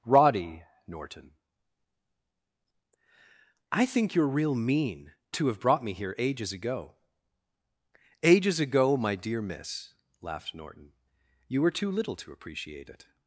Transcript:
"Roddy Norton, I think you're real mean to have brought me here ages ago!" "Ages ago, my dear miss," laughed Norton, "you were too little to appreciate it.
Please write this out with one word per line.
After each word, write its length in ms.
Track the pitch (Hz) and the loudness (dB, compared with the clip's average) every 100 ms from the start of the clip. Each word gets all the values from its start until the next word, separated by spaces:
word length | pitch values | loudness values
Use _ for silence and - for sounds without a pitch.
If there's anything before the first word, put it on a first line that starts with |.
"Roddy 600 | 113 135 147 107 85 82 - _ - | 6 8 8 4 -6 -10 -18 _ -14
Norton, 460 | 82 73 - 73 76 _ _ _ _ _ _ _ _ _ _ _ _ _ _ _ _ _ _ - _ _ _ _ | -12 -12 -16 -20 _ _ _ _ _ _ _ _ _ _ _ _ _ _ _ _ _ _ _ -20 _ _ _ _
I 140 | - | 0
think 300 | 254 247 214 | 2 2 2
you're 120 | 175 143 | 2 2
real 280 | 143 156 | 2 0
mean 580 | 127 113 147 139 76 71 _ _ | 0 2 0 0 -6 -16 _ _
to 120 | - 139 | -2 -2
have 120 | 107 | 2
brought 240 | 123 147 | 2 2
me 100 | 117 | 0
here 220 | 92 98 98 | -6 -6 -2
ages 340 | 127 131 98 | -4 -2 -8
ago!" 420 | 95 110 123 76 _ _ _ _ _ _ _ _ _ _ _ _ _ | -6 -6 -6 -10 _ _ _ _ _ _ _ _ _ _ _ _ _
"Ages 360 | 160 190 196 160 | 6 6 6 0
ago, 380 | 139 135 131 139 | 2 4 4 2
my 180 | 107 | 0
dear 260 | 98 104 113 | -2 -4 -4
miss," 540 | 101 73 - - - _ _ _ | -6 -8 -10 -14 -16 _ _ _
laughed 320 | 85 76 - | -10 -10 -12
Norton, 400 | 82 78 - 73 _ _ _ _ _ _ | -14 -16 -18 -20 _ _ _ _ _ _
"you 120 | 131 | 0
were 100 | 165 | 0
too 200 | - 202 | 0 -4
little 240 | 196 226 95 | -4 -4 -8
to 140 | - | -14
appreciate 580 | 76 85 78 - 73 69 | -16 -14 -12 -12 -14 -16
it. 180 | - - _ | -20 -20 _